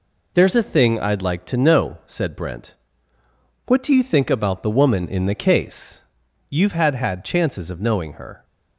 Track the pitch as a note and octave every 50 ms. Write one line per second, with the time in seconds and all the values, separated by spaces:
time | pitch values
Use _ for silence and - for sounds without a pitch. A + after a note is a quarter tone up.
0 | _ _ _ _ _ _ _ F3 F3+ F#3+ - A#3+ G#3+ - - D#3+ B2 A2+ A#2 A2+
1 | D2+ G#2 G#2 F#2+ F#2 F#2 F2+ F2 _ - - A#2+ C3 D#3 E3 C3 E2 B1+ D2+ -
2 | _ - - - G#2 E2+ D2+ - F2 C#2+ A#1+ A1+ - - _ _ _ _ _ _
3 | _ _ _ _ _ _ _ _ _ _ _ _ _ - B3 C4 - - C#4 C4
4 | B3 - - C#3+ C3 - C#3 A#2 G#2+ G2 F#2+ - - G#2+ G#2+ B2 D3 C#3 A2 F#2
5 | F2+ D#2 F2+ F#2 F#2 G2 G#2+ - - F#3+ F3 G2+ C#2+ - - - - - - -
6 | _ _ _ _ _ _ _ _ _ _ C#3+ D3+ F#3+ G3+ - E3 E3 D3+ C3+ A#2
7 | C3 G#2 F#2 F#2 - - - F3 E3+ D3 - G2+ E2+ E2 F2+ E2 G#2 A#2 A2 F#2+
8 | E2 D#2 B1+ - C2 G#1 - - _ _ _ _ _ _ _